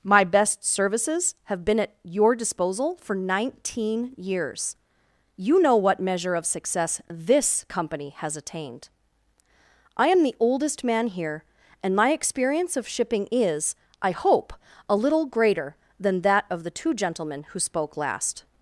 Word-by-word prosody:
My 205 Hz, 0 st, +8 dB
best 205 Hz, +2 st, +3 dB
services 230 Hz, -, +1 dB
have 200 Hz, -4 st, -6 dB
been 215 Hz, +4 st, +2 dB
at 210 Hz, -, -2 dB
your 210 Hz, +7 st, +3 dB
disposal 230 Hz, -, -2 dB
for 210 Hz, -, -4 dB
nineteen 220 Hz, +4 st, -3 dB
years; 185 Hz, 0 st, -4 dB, 0.6 s
you 290 Hz, -, +4 dB
know 275 Hz, -8 st, +6 dB
what 195 Hz, -3 st, +3 dB
measure 180 Hz, -1 st, -2 dB
of 170 Hz, -1 st, -2 dB
success 165 Hz, 0 st, -1 dB
this 170 Hz, -, +2 dB
Company 160 Hz, -5 st, -6 dB
has 155 Hz, -1 st, -5 dB
attained. 150 Hz, -3 st, -12 dB, 1.1 s
I -, -, +4 dB
am 365 Hz, -2 st, +6 dB
the 260 Hz, -5 st, 0 dB
oldest 275 Hz, +5 st, +1 dB
man 230 Hz, -1 st, +1 dB
here, 160 Hz, -6 st, -7 dB, 0.4 s
and 190 Hz, 0 st, 0 dB
my 215 Hz, +8 st, +5 dB
experience 300 Hz, +2 st, 0 dB
of 250 Hz, -, -5 dB
shipping 225 Hz, -4 st, -2 dB
is, 165 Hz, -11 st, +1 dB, 0.2 s
I 190 Hz, -2 st, +1 dB
hope, 380 Hz, -, +2 dB, 0.3 s
a 205 Hz, -, +4 dB
little 300 Hz, +9 st, +2 dB
greater 215 Hz, -, +1 dB, 0.2 s
than 190 Hz, -2 st, 0 dB
that 200 Hz, 0 st, +4 dB
of 170 Hz, -, -5 dB
the 170 Hz, -, -7 dB
two 325 Hz, -, -2 dB
gentlemen 165 Hz, -7 st, -5 dB
who 190 Hz, -, -10 dB
spoke 155 Hz, -3 st, -2 dB
last. 150 Hz, -, -3 dB
200 Hz, 150 wpm, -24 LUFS, 175-245 Hz, 1.1 s, My